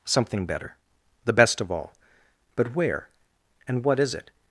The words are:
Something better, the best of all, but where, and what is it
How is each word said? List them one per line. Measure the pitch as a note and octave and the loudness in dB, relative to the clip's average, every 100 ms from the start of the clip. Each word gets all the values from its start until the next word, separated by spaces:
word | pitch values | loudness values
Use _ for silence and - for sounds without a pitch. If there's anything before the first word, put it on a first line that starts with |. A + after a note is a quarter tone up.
Something | - C3+ A#2 G#2 | 0 0 0 -4
better, | F2 D#2 - - _ _ _ _ | -4 -6 -8 -18 _ _ _ _
the | A#2 | 0
best | G#2+ A#2 - | 4 4 4
of | F2+ | -6
all, | E2 - _ _ _ _ _ _ | -6 -8 _ _ _ _ _ _
but | - A#2+ | -2 -2
where, | D3+ D#3+ D2 - _ _ _ _ _ - | 0 -2 -2 -8 _ _ _ _ _ -6
and | B2 | -2
what | C3+ C3 | 0 2
is | C#3 | 0
it | E2 - _ _ | -4 -12 _ _